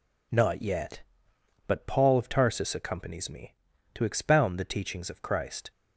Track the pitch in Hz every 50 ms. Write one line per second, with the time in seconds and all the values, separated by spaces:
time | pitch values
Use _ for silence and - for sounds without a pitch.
0 | _ _ _ _ _ _ 110 113 113 92 85 - - 101 92 85 76 - - -
1 | - _ _ _ _ _ _ _ _ _ _ _ _ - 101 - _ - - -
2 | 113 135 131 127 117 - - 139 131 113 - - 90 - - 90 - - - 90
3 | - 85 87 85 - - - - - - _ _ _ _ _ _ _ _ _ -
4 | 117 104 - - - - 151 156 127 95 90 90 95 _ - 104 95 - - 90
5 | 82 - 80 _ - - 104 87 71 - - - _ - _ _ _ _ _